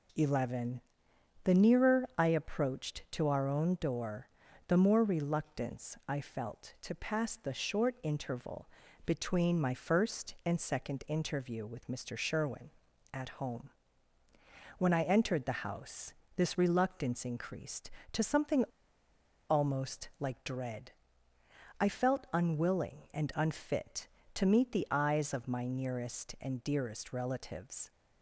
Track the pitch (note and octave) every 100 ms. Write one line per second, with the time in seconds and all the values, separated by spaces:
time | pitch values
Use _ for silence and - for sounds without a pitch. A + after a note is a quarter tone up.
0 | _ - D3 C#3 B2+ B2 A#2+ B2 _ _
1 | _ _ _ - - F#3 G#3+ B3 B3+ C4
2 | B3+ - E3 D#3+ - - C#3 C3+ - -
3 | - - D3+ C#3 C3+ C#3+ E3 F3+ D3+ A#2+
4 | A2+ G#2+ - _ - - - F3+ G3 A3
5 | A3 E3 C#3+ D3+ - - A#2 A#2 - -
6 | - D3 - - A2+ - - - - -
7 | - G#3+ A3+ - C#3 B2+ - G3+ A#3+ A#3+
8 | D3+ D3 - B2 - - - - - -
9 | - E3 - F3+ F3 F3 C3+ B2+ - E3+
10 | A3+ - - - E3+ E3+ - C3+ - C3+
11 | - D#3 D#3 C#3+ B2 A2+ G#2+ A#2 - B2+
12 | - A2+ - D#3+ D3+ A2+ - - _ _
13 | _ C3+ B2+ - C3 A#2 - _ _ _
14 | _ _ _ _ _ - - - F3+ E3+
15 | D#3+ G#3 A3+ D#3+ B2+ B2 G#2 G2 - -
16 | - - _ - F3+ - F3+ F3 F#3 -
17 | C3 B2 B2+ A#2+ - - - - - -
18 | - - A3 D4 D4+ C#4+ A3+ _ _ _
19 | _ _ _ _ _ D3+ D3 C3+ C3+ -
20 | - - C#3 B2 - B2+ A#2+ A2 A#2+ _
21 | _ _ _ _ _ - - - G3+ -
22 | B3+ C4+ - F3 F3 D3+ E3+ F#3+ C3 D3
23 | - - D3 - D#3 - - - - -
24 | - _ - - F#3+ A3 B3+ G3 - C#3+
25 | D3 D3+ C#3+ C3 B2 B2 B2 C3 C3 B2+
26 | A#2+ - - - C3+ B2+ - C#3+ B2 G#2+
27 | - B2+ B2 C3 - D#2+ G#2+ - - _
28 | _ _